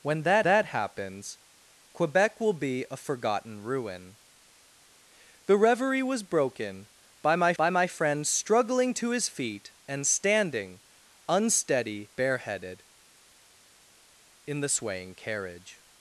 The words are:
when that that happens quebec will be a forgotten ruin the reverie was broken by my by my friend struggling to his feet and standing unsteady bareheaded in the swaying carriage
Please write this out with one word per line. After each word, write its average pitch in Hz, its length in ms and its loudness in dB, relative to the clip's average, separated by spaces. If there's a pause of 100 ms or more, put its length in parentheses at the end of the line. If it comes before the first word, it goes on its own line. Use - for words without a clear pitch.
when 151 220 -2
that 185 240 4
that 196 240 4
happens 98 720 -6 (560)
quebec 175 460 2
will 220 120 2
be 135 380 -2
a 135 60 -8
forgotten 113 640 -4
ruin 104 540 -8 (1300)
the 196 100 6
reverie 247 480 4
was 254 180 -2
broken 120 640 -2 (380)
by 156 100 4
my 175 240 4
by 160 100 4
my 180 200 2
friend 147 380 -2
struggling 247 720 2
to 240 140 -4
his 240 180 0
feet 110 460 -8 (160)
and 139 180 -4
standing 139 720 0 (480)
unsteady 127 880 0
bareheaded 104 720 -4 (1600)
in 147 160 -6
the 143 80 -2
swaying 92 460 -4
carriage 95 680 -10 (200)